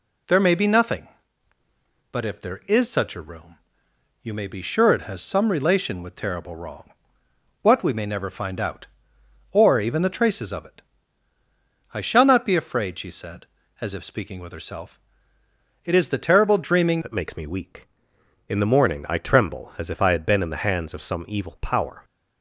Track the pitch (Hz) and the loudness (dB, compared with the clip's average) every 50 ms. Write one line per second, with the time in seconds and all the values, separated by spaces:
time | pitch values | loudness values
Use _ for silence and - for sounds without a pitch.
0 | _ _ _ _ _ - 175 196 202 180 170 170 208 208 208 233 226 - - 85 | _ _ _ _ _ 2 2 4 6 4 4 4 2 4 4 4 2 2 -4 -8
1 | - - _ _ _ _ _ _ _ _ _ _ _ _ _ _ _ _ _ _ | -8 -20 _ _ _ _ _ _ _ _ _ _ _ _ _ _ _ _ _ _
2 | _ _ - 123 110 107 98 - - 92 92 - _ - 208 240 247 - - 135 | _ _ -6 -4 -4 -4 -6 -6 -8 -10 -10 -10 _ 0 2 2 2 2 0 -2
3 | 110 - - 92 80 73 82 80 82 82 85 _ _ _ _ _ _ _ _ _ | -2 -2 -6 -12 -12 -12 -16 -16 -16 -20 -20 _ _ _ _ _ _ _ _ _
4 | _ _ _ _ _ 117 104 107 101 95 101 95 - - - 214 233 220 143 101 | _ _ _ _ _ -8 -6 -6 -6 -6 -8 -8 -8 -4 0 4 4 4 4 2
5 | - - 98 92 - - - 190 226 226 190 147 131 160 190 190 - - 98 90 | 0 -8 -8 -8 -6 -2 0 0 2 2 0 0 2 2 2 2 0 -4 -6 -6
6 | 87 90 _ - - 101 90 87 82 90 85 80 85 80 73 73 - _ _ _ | -8 -12 _ -6 -6 -4 -4 -6 -8 -10 -12 -10 -10 -12 -12 -14 -20 _ _ _
7 | _ _ _ _ _ _ _ _ _ _ _ _ _ 202 247 247 - 156 117 110 | _ _ _ _ _ _ _ _ _ _ _ _ _ 4 4 4 2 -2 -2 -2
8 | 104 104 104 101 95 95 - - 104 95 95 90 107 90 - - - _ _ _ | -4 -4 -4 -4 -6 -8 -8 -6 -6 -6 -4 -4 -4 -4 -6 -8 -20 _ _ _
9 | _ _ _ _ _ _ _ _ _ _ - 202 226 185 139 113 104 113 127 160 | _ _ _ _ _ _ _ _ _ _ 4 6 6 6 6 4 0 0 0 0
10 | 175 185 185 - 233 226 - - 113 90 98 80 - - _ - _ _ _ _ | -2 -2 0 0 0 0 0 -2 -6 -6 -6 -8 -8 -12 _ -20 _ _ _ _
11 | _ _ _ _ _ _ _ _ _ _ _ _ _ _ _ _ _ _ - 110 | _ _ _ _ _ _ _ _ _ _ _ _ _ _ _ _ _ _ -10 -8
12 | 98 - - 233 269 277 262 - - - 185 165 - - - 123 104 92 87 - | -6 2 4 6 6 6 6 4 4 2 0 0 0 -2 -4 -2 -2 -2 -6 -8
13 | - 92 - - - 85 82 87 - _ _ _ _ _ _ _ 120 104 95 90 | -12 -12 -12 -12 -12 -14 -14 -16 -20 _ _ _ _ _ _ _ -8 -6 -6 -8
14 | - - _ 113 98 - 98 92 87 85 90 80 - - 101 85 87 - - _ | -10 -8 _ -10 -10 -8 -10 -12 -12 -12 -12 -12 -10 -10 -10 -10 -12 -14 -18 _
15 | _ _ _ _ _ _ _ _ _ _ _ _ _ _ _ _ _ 175 170 185 | _ _ _ _ _ _ _ _ _ _ _ _ _ _ _ _ _ 2 2 2
16 | 170 - - 123 - - 175 196 214 202 208 196 147 - 175 180 170 170 165 165 | 2 2 -4 -4 2 4 4 4 6 4 2 2 2 2 2 2 4 2 0 0
17 | 160 - 110 101 85 - - - 78 76 87 95 - _ _ - - _ _ _ | -4 -4 -4 -4 -6 -4 -8 -10 -8 -4 -4 -6 -6 _ _ -20 -20 _ _ _
18 | _ _ _ _ _ _ _ _ _ _ 113 101 104 104 120 143 135 95 76 73 | _ _ _ _ _ _ _ _ _ _ 0 0 2 4 4 4 4 4 0 -4
19 | 73 - 85 85 - - - 131 107 82 73 64 60 - - - 98 82 85 - | -4 -4 -4 -4 0 4 4 4 4 2 -4 -8 -12 -14 -10 -8 -6 -6 0 2
20 | 101 92 87 82 80 - 104 98 92 82 78 - - 104 95 87 85 78 - 80 | 4 4 4 2 2 2 2 2 2 -2 -4 -4 -2 -2 -2 -2 -4 -6 -8 -8
21 | - - 95 85 85 - 104 101 92 85 - _ - - 139 113 82 71 - - | -6 -4 -4 -6 -6 -6 -6 -6 -6 -6 -8 _ -4 -2 0 -2 -2 -2 -8 -16
22 | _ _ _ _ _ _ _ _ | _ _ _ _ _ _ _ _